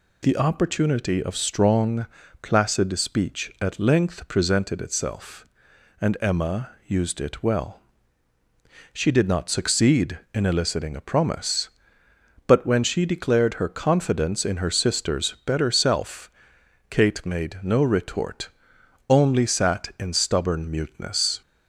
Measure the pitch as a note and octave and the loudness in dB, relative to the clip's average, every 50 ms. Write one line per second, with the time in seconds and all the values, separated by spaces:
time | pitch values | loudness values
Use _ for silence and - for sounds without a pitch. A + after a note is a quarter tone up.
0 | _ _ _ _ - C3 C3 - C3+ D3+ - - - - - - D#3 D3+ C#3 A#2 | _ _ _ _ 0 0 2 2 0 0 2 0 -2 -2 0 0 0 2 0 0
1 | - - F#2 F#2 - F#2 - - - - - - G2+ G#2 A2 A2+ A2 A2+ A#2 A#2 | 0 0 -2 0 -2 -4 -4 -4 -6 -4 2 4 4 6 6 4 2 0 -2 -4
2 | A#2 - _ - - - - _ - - A2+ G#2+ G#2+ G#2 - - G2 F#2+ F#2+ - | -6 -8 _ -20 -20 -20 -20 _ -4 2 2 2 4 2 2 0 0 0 0 -4
3 | - - _ A2+ F#2 D2 - - - - - _ G2+ F#2+ - - G2 A#2+ D3 E3+ | -6 -2 _ 0 0 0 -4 -8 -10 -10 -6 _ -4 -4 -2 0 2 4 4 4
4 | F3 F3 - - - _ - G2 F2 F2 G2 G2 G2 - F2 F2 - - - - | 2 0 -4 -12 -16 _ 0 0 2 2 2 0 0 -2 -6 -8 -6 -6 -6 -4
5 | - C2 G#1+ - - - - - - _ _ _ _ _ _ _ _ _ _ _ | -4 -4 -6 -8 -16 -20 -20 -20 -20 _ _ _ _ _ _ _ _ _ _ _
6 | G#2 G#2+ G#2 - - G#2 F#2 E2+ D#2+ D#2+ F#2 A2 B2+ - - _ _ _ G2+ F#2 | -2 0 0 0 0 0 0 0 0 0 -2 -4 -6 -8 -14 _ _ _ 0 0
7 | F2 E2+ - - C#2+ C#2+ - - - A2+ A2 E2+ C2+ - - _ _ _ _ _ | 0 -2 -4 -6 -6 -6 -6 -4 -2 0 0 0 -4 -6 -12 _ _ _ _ _
8 | _ _ _ _ _ _ _ _ _ _ _ _ _ _ _ - - - _ - | _ _ _ _ _ _ _ _ _ _ _ _ _ _ _ -20 -20 -18 _ -2
9 | - D#3 C3 B2+ G#2 F#2 F#2 D#2+ - - - - F2 - - - A2+ B2 D#3 C3 | 0 2 4 4 2 4 0 -2 -2 -4 -6 -4 -2 -2 0 2 4 4 4 4
10 | F2+ - E2+ - _ _ - A2 G2+ F#2+ E2+ E2+ E2+ - - E2 D#2 D#2 C#2+ C#2 | 0 -2 -6 -14 _ _ -4 -2 0 2 0 0 -2 -2 -4 -6 -6 -6 -10 -10
11 | _ - - D3 E3 A#2 - - - - - - - - _ _ _ _ _ _ | _ -2 0 0 0 0 -4 -6 -6 -6 -4 -4 -6 -8 _ _ _ _ _ _
12 | _ _ _ _ _ _ _ - _ - B2+ A#2+ - A#2+ B2 A#2+ A#2 - - F3 | _ _ _ _ _ _ _ -16 _ 6 6 6 6 0 0 2 2 0 0 -2
13 | F3+ E3+ F3+ - - - A#2+ A#2 A#2 A2+ - - F#2+ F2 - - - D3+ E3 F3+ | -2 -2 -2 -4 0 2 2 4 4 2 0 -2 -6 -6 -6 -4 0 2 2 2
14 | - - F#2 D#2+ D#2 E2+ G2 - - - F#2+ F2 F2+ E2+ - - - B2 - - | 2 0 0 0 0 -2 -2 -2 -2 -4 -2 -2 -2 -2 0 0 0 0 -2 -2
15 | - - D2+ C2+ - - - _ _ - B2+ D3 D3+ B2 A#2 - - C3+ A2 - | -4 -4 -4 -2 -4 -6 -8 _ _ -4 -2 0 0 0 0 2 2 2 0 0
16 | - - - - - - _ _ _ _ _ _ _ _ _ _ _ _ - - | -2 -8 -14 -18 -18 -20 _ _ _ _ _ _ _ _ _ _ _ _ 2 4
17 | G#2+ G#2 G#2 - - F2+ F2+ E2+ E2 D#2+ G2 F#2+ G2 F#2 G#2+ C3 D3 B2+ G#2+ F2+ | 4 4 2 -2 -6 -4 -4 -4 -4 -6 -8 -8 -2 0 2 2 2 2 2 0
18 | - - - G2+ - - - _ - - _ _ _ _ _ _ _ _ _ _ | -2 -2 -6 -6 -6 -6 -8 _ -14 -16 _ _ _ _ _ _ _ _ _ _
19 | _ - C3 C#3 D3 C#3 C3 B2 A#2+ A2+ - - G2+ F2+ F2+ G#2 - - - - | _ 4 6 6 6 4 4 2 2 0 0 2 2 2 0 -2 -6 -14 -10 -8
20 | G2 F2+ F2 - - - - F#2 E2+ F2+ E2+ D#2+ D#2+ E2 D#2 D#2 D#2 - _ - | -8 -4 -2 -2 0 2 0 2 2 0 -2 -2 -4 -4 -4 -4 -4 -6 _ -12
21 | G1+ - - - - - - - _ _ _ _ _ | -12 -8 -4 -2 -2 -2 -4 -6 _ _ _ _ _